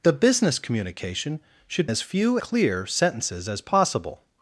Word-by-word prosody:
The 170 - +6
business 230 - +4
communication 105 - -5 0.3
should 180 -4 -1
as 115 -2 -1
few 225 +6 +1
clear 100 - 0
sentences 115 - 0
as 105 -2 -5
possible. 195 - 0
155 Hz, 135 wpm, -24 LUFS, -, 0.3 s, The